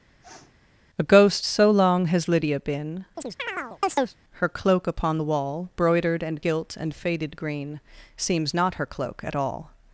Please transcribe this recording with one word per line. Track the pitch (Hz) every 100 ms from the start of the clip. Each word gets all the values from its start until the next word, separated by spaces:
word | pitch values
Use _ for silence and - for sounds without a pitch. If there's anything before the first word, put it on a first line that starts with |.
| _ _ - - - _ _ _ _ -
A |
ghost | 156 202 202 -
so | - - 208
long | 202 185 180 175
has | 175 165
Lydia | 170 156 139
been, | - 143 151 175 190 - 262 - 480 359 254 202 381 - 254 - _ -
Her | 175
cloak | - 196 185 175
upon | - 165
the | 160
wall, | 151 151 139 156 180
Broidered, | - 170 170 165 165
and | 160 156
gilt, | 170 160 -
and | - 160
faded | 147 175 165 151 165
green, | 156 147 143 151 _ - - -
Seems | - 175 151
not | 175 180
her | - 143
cloak | - 135 -
at | -
all. | 147 135 - 156 _ _